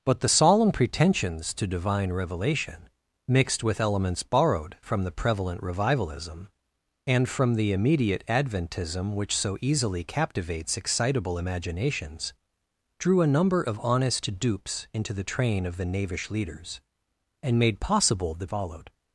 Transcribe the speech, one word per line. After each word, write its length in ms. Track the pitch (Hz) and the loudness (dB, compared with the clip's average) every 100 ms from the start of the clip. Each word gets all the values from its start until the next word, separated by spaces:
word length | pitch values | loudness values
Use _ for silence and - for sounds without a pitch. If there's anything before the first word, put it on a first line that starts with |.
But 180 | - 123 | 0 0
the 80 | 123 | 2
solemn 440 | - 156 202 220 | 6 6 6 4
pretensions 800 | - 123 - 170 185 90 82 - | 4 0 4 4 4 -2 -4 -8
to 120 | - 101 | -4 -4
divine 460 | 90 98 101 95 | -2 0 0 0
revelation, 760 | 90 90 87 113 160 - - - _ _ _ - | -2 -4 -2 -2 -2 -4 -12 -20 _ _ _ 2
mixed 380 | 131 131 - | 4 4 0
with 160 | 113 104 | 0 2
elements 420 | 110 101 95 87 | 2 2 0 -2
borrowed 540 | - 123 160 92 78 - | 2 4 4 2 -4 -14
from 240 | - 107 | -4 -2
the 80 | 92 | -2
prevalent 500 | - 120 104 92 87 | -2 0 0 -2 -4
revivalism, 840 | 92 87 107 139 85 73 82 82 95 _ _ _ _ _ | -6 -2 0 0 -2 -6 -12 -12 -16 _ _ _ _ _
and 220 | - 127 127 | 0 0 2
from 280 | - 127 | 2 2
the 180 | 113 104 | 2 0
immediate 500 | 95 117 160 110 92 | 2 2 2 2 0
adventism 880 | - 117 139 98 85 - 82 90 98 | 0 0 0 -4 -4 -6 -6 -4 -2
which 220 | 101 101 | -2 -2
so 220 | - 107 95 | -2 -2 -2
easily 460 | 123 151 117 92 | 0 0 0 -2
captivates 720 | 85 - 160 - 85 82 80 - | -4 -4 -2 -4 -4 -6 -6 -6
excitable 600 | - - 120 131 90 87 | -4 -2 0 0 -2 -4
imaginations, 960 | 90 87 87 85 139 - 78 78 - - _ _ _ _ _ _ | -2 -4 -4 -2 -2 -4 -8 -10 -10 -12 _ _ _ _ _ _
drew 220 | 170 185 | 2 4
a 80 | 156 | 6
number 340 | 139 190 180 | 4 4 2
of 180 | 123 104 | 0 -2
honest 580 | 117 123 131 - - 98 | 0 2 2 0 -4 -2
dupes 480 | 123 98 - - - | 0 0 -4 -10 -6
into 200 | 110 104 | -6 -4
the 120 | 98 | -4
train 400 | 98 - 123 101 | -4 0 0 2
of 100 | 90 | -2
the 100 | 90 | -2
knavish 460 | 90 95 98 90 - | -2 -2 -2 -4 -4
leaders, 480 | 107 92 78 - - _ _ _ _ _ _ | -4 -4 -8 -14 -16 _ _ _ _ _ _
and 160 | 135 120 | 0 4
made 220 | 117 101 | 4 2
possible 520 | - 208 - 98 87 | 0 2 2 0 -2
the 140 | 82 | -4
followed. 440 | 95 104 90 78 - _ _ | -6 -4 -6 -8 -18 _ _